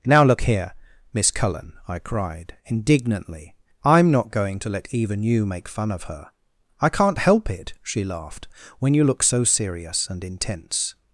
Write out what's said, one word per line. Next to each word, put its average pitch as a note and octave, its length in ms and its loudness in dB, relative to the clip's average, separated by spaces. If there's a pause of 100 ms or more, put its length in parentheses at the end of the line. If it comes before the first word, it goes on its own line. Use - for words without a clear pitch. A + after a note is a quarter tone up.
"Now D3 180 6
look B2+ 180 6
here, F#2+ 320 0 (400)
Miss A2 160 0
Cullen," E2+ 440 -4 (140)
I F2 120 -6
cried, E2+ 640 -8
indignantly, A2 880 -2 (280)
"I'm E3+ 260 6
not B2 220 2
going G2 280 -2
to A2 100 -8
let G2+ 240 -6
even G#2 300 -2
you A2+ 220 2
make F2+ 220 -6
fun G#2+ 240 -6
of F2+ 120 -8
her." D2+ 260 -14 (500)
"I C#3+ 80 2
can't G3 300 2
help G#3+ 320 4
it," - 320 -10
she - 220 -4
laughed, E2+ 440 -10 (300)
"when C3+ 160 2
you D3+ 100 6
look C3+ 180 2
so B2 220 2
serious F2 640 -4
and F#2 160 -8
intense." F#2 680 -8 (200)